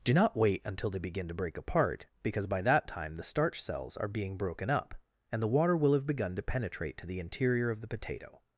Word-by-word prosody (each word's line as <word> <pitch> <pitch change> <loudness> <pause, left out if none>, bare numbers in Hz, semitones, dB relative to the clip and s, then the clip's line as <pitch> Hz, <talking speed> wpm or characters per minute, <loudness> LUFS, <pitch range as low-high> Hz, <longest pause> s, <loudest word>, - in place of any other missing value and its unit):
Do 120 - +5
not 210 +1 +6
wait 110 -4 +4
until 105 0 -2
they 95 -1 -4
begin 90 +1 -5
to 85 - -7
break 85 -2 -4
apart, - - +1 0.2
because 100 -1 -1
by 95 -1 0
that - - +5
time 80 +1 -7
the 85 - -8
starch - - 0
cells - - -6
are 105 - -2
being 100 -2 -4
broken 95 -4 -3
up, - - 0 0.3
and 115 0 -2
the - - +3
water 160 +9 +5
will 145 -3 +5
have 140 -1 +2
begun 110 - -1
to 100 - -3
penetrate 120 -6 -4
to 85 - -13
the 90 +1 -5
interior 120 +6 +1
of 110 -1 -3
the 110 - -10
potato. 110 -2 -9
105 Hz, 240 wpm, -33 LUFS, 95-120 Hz, 0.3 s, not